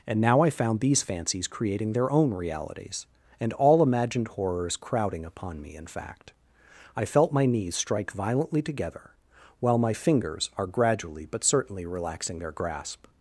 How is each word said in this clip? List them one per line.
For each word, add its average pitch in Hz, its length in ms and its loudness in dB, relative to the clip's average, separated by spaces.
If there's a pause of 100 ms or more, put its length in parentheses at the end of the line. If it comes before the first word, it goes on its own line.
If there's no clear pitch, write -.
And 110 120 0
now 117 220 6
I 165 80 6
found 113 300 0
these 135 240 2
fancies 90 440 -4
creating 107 460 -2
their 123 180 0
own 143 240 4
realities, 80 720 -8 (340)
and 117 140 -2
all 151 280 8
imagined 120 480 2
horrors 87 460 -2
crowding 98 500 -2
upon 82 360 -10
me 76 140 -14
in 78 100 -14
fact. - 460 -14 (640)
I 113 100 0
felt 147 260 4
my 139 140 4
knees 107 300 0
strike - 360 -2
violently 127 500 0
together, 120 500 -8 (480)
while 120 180 4
my 113 160 2
fingers 101 640 0
are 98 80 -2
gradually 92 600 0
but - 180 -8
certainly 98 420 0
relaxing 85 560 -6
their 82 120 -6
grasp. 78 560 -8 (140)